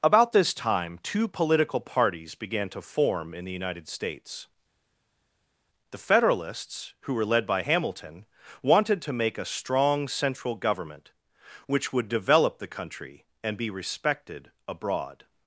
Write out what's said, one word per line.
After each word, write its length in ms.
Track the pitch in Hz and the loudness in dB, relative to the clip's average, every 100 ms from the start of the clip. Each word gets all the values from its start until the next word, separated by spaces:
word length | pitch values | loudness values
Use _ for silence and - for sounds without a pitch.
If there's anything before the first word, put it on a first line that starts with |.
About 280 | 160 208 233 | 6 6 6
this 240 | 214 170 | 4 4
time, 440 | - 120 98 85 85 | 0 0 0 0 -8
two 240 | - 202 226 | -6 -2 -2
political 520 | - 156 160 151 123 | -2 2 4 2 -2
parties 540 | - 139 110 85 80 | -2 2 2 2 -14
began 360 | - 101 107 98 | -12 -6 -4 -4
to 120 | 101 | -6
form 540 | - - 139 90 80 | -6 0 2 2 -4
in 100 | 85 | -8
the 60 | 90 | -8
United 360 | 92 92 85 78 | -6 -6 -6 -12
States. 600 | - 95 76 - - - _ _ _ _ _ _ _ _ _ _ _ _ _ _ | -8 -6 -8 -14 -16 -18 _ _ _ _ _ _ _ _ _ _ _ _ _ _
The 80 | 127 | -14
Federalists, 960 | - 214 226 107 82 - - - - _ | 4 4 6 2 -2 -10 -12 -12 -14 _
who 120 | - | -6
were 140 | 120 107 | -2 2
led 180 | 117 | 2
by 160 | 104 95 | 2 -2
Hamilton, 680 | 123 170 127 - 78 82 - _ - - | 0 0 -2 -8 -14 -16 -20 _ -20 -4
wanted 380 | 127 180 214 196 | 4 4 6 -2
to 120 | 151 | -2
make 240 | 123 113 107 | 0 0 -2
a 80 | |
strong 640 | 92 - - 131 143 143 139 | -8 -8 0 2 4 2 -2
central 480 | - 139 127 127 | -2 -2 -2 -6
government, 560 | 107 110 92 80 73 _ _ _ _ - - - | -2 0 0 -4 -12 _ _ _ _ -20 -20 -2
which 240 | 139 - | -2 0
would 160 | 127 107 | -2 0
develop 520 | 113 98 156 127 - | -2 4 4 4 -2
the 100 | 98 | -12
country 560 | - 87 - 67 71 _ _ | -10 -10 -10 -14 -16 _ _
and 140 | 110 107 | -6 -4
be 120 | 113 | -6
respected 840 | 95 87 - 151 143 - 76 - _ - | -6 -8 -4 -4 -4 -8 -14 -16 _ -12
abroad. 560 | 82 104 90 69 69 - _ | -6 -4 -4 -6 -14 -20 _